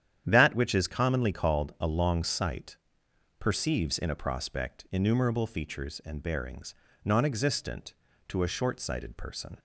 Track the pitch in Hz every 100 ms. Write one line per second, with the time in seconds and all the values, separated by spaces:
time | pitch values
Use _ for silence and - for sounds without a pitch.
0 | _ _ - 113 143 113 120 98 - -
1 | 127 127 117 82 82 76 73 - 82 80
2 | 87 85 82 - 90 65 - - _ _
3 | _ _ _ _ 110 - - 147 76 -
4 | 85 71 73 64 - 67 62 - - 92
5 | 101 123 127 117 110 - 73 - 69 -
6 | 76 76 82 76 64 65 - - _ _
7 | - 107 147 110 139 - - 58 - _
8 | _ _ - 92 90 - 127 - - 62
9 | - - - - - -